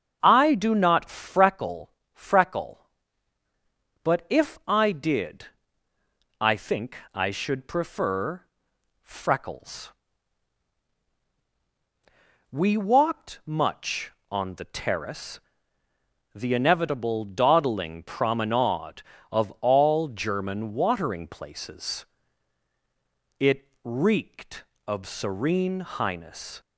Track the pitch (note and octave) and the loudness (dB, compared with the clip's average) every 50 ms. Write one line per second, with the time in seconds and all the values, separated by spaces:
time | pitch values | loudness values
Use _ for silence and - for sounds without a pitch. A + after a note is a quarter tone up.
0 | _ _ _ _ - F3 A3 B3+ C#4+ D#4 D4 F#3+ F#3 A3+ A3 G#3 F#3 F3 E3+ E3 | _ _ _ _ 6 8 8 8 6 4 2 2 2 2 2 4 4 4 4 4
1 | - - - - - - - F#3 F#3+ F#3+ - - A#2+ F2 F2 E2 D2+ _ _ _ | 0 -4 -18 -18 -18 -2 4 6 6 6 4 -2 -8 -8 -6 -10 -14 _ _ _
2 | _ _ _ _ - - - F#3+ F3+ - - G#2 D#2 A1+ A1 _ _ _ _ _ | _ _ _ _ -4 4 4 4 4 4 -2 -8 -8 -8 -16 _ _ _ _ _
3 | _ _ _ _ _ _ _ _ _ _ _ _ _ _ _ _ _ _ _ _ | _ _ _ _ _ _ _ _ _ _ _ _ _ _ _ _ _ _ _ _
4 | _ E3 E3+ E3+ - _ A#3+ D4+ D4+ - - - _ - G3+ G#3+ A3 G#3 F#3+ C#3 | _ 0 0 0 0 _ 2 2 2 0 -6 -14 _ -2 2 2 2 0 0 -2
5 | D3 D#3+ D3 A2+ F2+ D2+ - - - - _ _ _ _ _ _ _ _ _ _ | -2 0 0 0 -2 -4 -10 -16 -20 -20 _ _ _ _ _ _ _ _ _ _
6 | _ _ _ _ _ _ _ _ G#2+ A2 A2 G2+ - - A2+ G2 A2 B2+ - - | _ _ _ _ _ _ _ _ 2 2 2 0 -2 -4 -4 -4 -4 -8 -10 -18
7 | - - _ G2 F#2+ G2 G2+ - - - C#3 C3 C3 - - E3+ E3 - - - | -20 -12 _ -2 -2 -2 -2 -4 -4 -4 -4 -6 -6 -6 -4 -4 -4 -4 -4 -4
8 | F3+ G2+ F#2+ F#2+ G2 C3+ F3 F3+ _ _ _ _ _ _ _ _ _ _ _ _ | -2 -2 0 -2 -4 -4 -6 -10 _ _ _ _ _ _ _ _ _ _ _ _
9 | _ _ - - - - C#3 - - F#2 D#2+ - _ - - - - - _ _ | _ _ -20 -6 0 0 0 0 -2 -12 -14 -14 _ -18 -16 -16 -16 -20 _ _
10 | _ _ _ _ _ _ _ _ _ _ _ _ _ _ _ _ _ _ _ _ | _ _ _ _ _ _ _ _ _ _ _ _ _ _ _ _ _ _ _ _
11 | _ _ _ _ _ _ _ _ _ _ _ _ _ _ _ _ _ _ _ _ | _ _ _ _ _ _ _ _ _ _ _ _ _ _ _ _ _ _ _ _
12 | _ _ _ _ _ _ _ _ _ _ - C#3 F3+ G#3 G#3 A3 G3 F#3+ A#3+ C4+ | _ _ _ _ _ _ _ _ _ _ -2 0 2 2 2 2 2 4 6 6
13 | D4 E4 E4 _ _ - - - _ D#3 D3+ D#3+ D3 G#2 - _ - - - - | 6 4 -2 _ _ -20 -20 -16 _ -6 -2 0 0 0 0 _ -8 -8 -6 -6
14 | - - _ _ _ _ G2+ G2+ F#2+ F#2 F2+ - F2 _ - - - - A2 D#2+ | -8 -12 _ _ _ _ -4 -4 -4 -4 -8 -10 -14 _ -12 -6 -2 -2 -2 -2
15 | D2 F2+ C#3+ - - - - - _ _ _ _ _ _ _ _ _ _ _ _ | -4 -10 -12 -12 -14 -16 -18 -18 _ _ _ _ _ _ _ _ _ _ _ _
16 | _ _ _ _ _ _ _ G#2 A#2 B2 B2 A#2+ B2+ D3+ F3+ E3 E3+ D3 C#3+ B2 | _ _ _ _ _ _ _ -8 -2 0 0 2 4 4 4 2 0 -4 -4 -4
17 | G#2+ A#2 A2+ A2 A2 G2+ F#2+ F2+ B2 C3+ D#3 E3 D3+ C3 A2+ G2 F2 D#2+ D#2+ E2+ | -2 -4 -2 -4 -6 -6 0 2 4 6 6 6 4 2 -2 -2 -4 -6 -10 -14
18 | E2+ - - - B2 A2+ A#2 A2+ A2 G#2+ A2+ B2 B2+ G#2+ F#2 E2 D#2+ D#2 - - | -14 -14 -4 -2 -2 0 0 0 0 0 2 2 2 0 -2 -4 -6 -12 -16 -18
19 | - - - - _ _ - A2 G#2+ F#2 - _ - B2 C3 C#3 D3 D3+ D#3 D#3 | -20 -20 -20 -20 _ _ -2 -2 -2 -2 -6 _ 2 4 4 6 6 4 2 0
20 | E3 C#3+ A2+ F#2+ F#2 A2 G2+ G2 G2 F#2+ G2 G#2 A2 A2 G#2 B2 E3 G#3 B3 G3 | -2 -4 -6 -6 -4 -4 -2 -2 -4 -4 -4 -4 -6 -6 -4 -2 0 0 0 -2
21 | F#3 B2+ F#2+ E2+ E2+ D#2+ - - D#2 C#2+ D#2 - - - D#2+ D#2 - - - - | -2 -4 -4 -6 -8 -12 -12 -14 -14 -14 -12 -14 -14 -14 -16 -12 -12 -10 -10 -10
22 | - _ _ _ _ _ _ _ _ _ _ _ _ _ _ _ _ _ _ _ | -14 _ _ _ _ _ _ _ _ _ _ _ _ _ _ _ _ _ _ _
23 | _ _ _ _ _ _ _ _ C3+ C#3 C3+ C3+ _ _ _ _ _ A#2+ A#2 B2+ | _ _ _ _ _ _ _ _ 2 2 2 2 _ _ _ _ _ -6 -4 0
24 | D#3+ G#3+ A3 E3+ - _ _ - - _ - - - _ _ _ _ - G#2 G2 | 2 2 2 0 -2 _ _ -20 -20 _ -18 -18 -18 _ _ _ _ -6 -6 -6
25 | F#2+ - - - - G#2 F#2+ F#2+ B2 D#3 F3+ F#3 F#3 F#3 F#3 F#3 F3+ - - - | -6 -12 -10 -6 -6 -6 -4 -2 -2 0 0 0 0 -2 -4 -6 -8 -10 -4 -2
26 | A#2 G2 F2+ E2+ E2 D#2+ - - - - - - _ _ _ | -2 -2 -2 -6 -12 -16 -18 -16 -16 -16 -16 -18 _ _ _